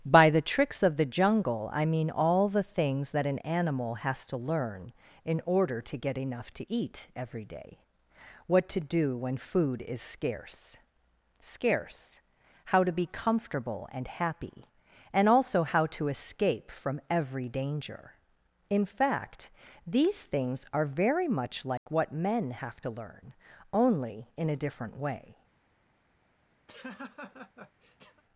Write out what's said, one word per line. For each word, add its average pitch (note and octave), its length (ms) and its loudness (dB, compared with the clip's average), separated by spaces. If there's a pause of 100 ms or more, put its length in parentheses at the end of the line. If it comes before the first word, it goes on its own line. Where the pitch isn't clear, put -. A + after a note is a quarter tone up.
By D#3 260 10
the D#3 100 4
tricks - 400 0
of E3 160 4
the D#3 80 4
jungle D3+ 640 2
I D3+ 140 0
mean D#3+ 240 2
all F3 400 4
the G3 140 2
things C#3 480 -2
that C#3+ 160 0
an C#3 120 -2
animal C#3+ 560 -2
has C3 320 -4
to C3+ 100 -6
learn A#2+ 560 -4 (320)
in D#3+ 200 -2
order F3 340 2
to - 180 -10
get C3 200 -4
enough C3 380 -6
to B2+ 140 -10
eat A3 480 -6
every A#2+ 280 -10
day, - 340 -16 (680)
what F3+ 220 4
to F#3 120 -2
do D3 360 2
when B2+ 200 -2
food C3+ 460 0
is B2 180 -6
scarce - 760 -6 (640)
scarce, - 800 -2 (480)
how F#3 160 6
to F3+ 80 2
be E3+ 160 0
comfortable C3 840 -2
and B2+ 160 -6
happy, - 560 -6 (480)
and G3+ 160 6
also A#3 340 6
how D#3+ 240 2
to D3+ 220 -2
escape C#3 640 -2
from C#3+ 300 -6 (100)
every C3 380 -2
danger; C#3 640 -6 (580)
in G3+ 140 4
fact, - 680 -2 (340)
these D4 420 2
things C3 460 -2
are D3+ 120 2
very A3 420 0
much C#3 380 -4
like B2+ 260 -4
what D#3 220 0
men E3+ 400 -2
have A#2 280 -10
to B2+ 100 -6
learn, A#2 420 -14 (400)
only C3+ 640 0
in D#3+ 140 -2
a D3 80 -2
different A#2+ 400 -6
way. C3+ 400 -8 (3000)